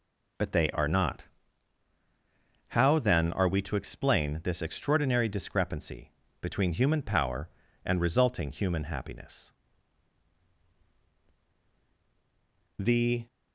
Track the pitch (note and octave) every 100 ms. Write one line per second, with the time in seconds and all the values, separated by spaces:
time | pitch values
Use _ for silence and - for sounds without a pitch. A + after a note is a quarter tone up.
0 | _ _ _ _ G#2 F2 D#2+ - D2+ F#2+
1 | D#2+ - - _ _ _ _ _ _ _
2 | _ _ _ _ _ _ _ A#2+ C3+ D#3
3 | A2 E2+ E2+ - F#2 G2 - G#2 - -
4 | C#3 G2+ D2 D#2 F2+ E2+ D#2+ - - D3+
5 | C#3+ B2 A#2 F#2+ - G2 F2 D#2 - A#1
6 | A#1 _ _ _ F2 - F#2 E2 C3+ D#3
7 | - G2 C2 B1+ D#2 _ _ _ - F2+
8 | E2+ D#2+ B2+ - D2 - F#2+ E2+ D2 C#2
9 | - A#1+ - - - _ _ _ _ _
10 | _ _ _ _ _ _ _ _ _ _
11 | _ _ _ _ _ _ _ _ _ _
12 | _ _ _ _ _ _ _ - G2 A#2+
13 | A#2+ A#2+ A#2 _ _